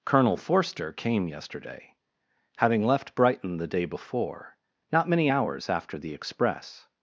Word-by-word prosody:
Colonel 135 -5 +5
Forster 180 +1 0
came 110 -6 -1
yesterday, 75 -2 -12 0.6
having 115 -2 +3
left 135 +3 +1
Brighton 125 -8 +2
the 85 0 -4
day 90 +2 -1
before, 85 - -6 0.3
not 165 +2 +3
many 165 -5 +4
hours 135 0 0
after - - -3
the 80 - -9
express. 70 - -4
120 Hz, 135 wpm, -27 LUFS, 90-140 Hz, 0.6 s, Colonel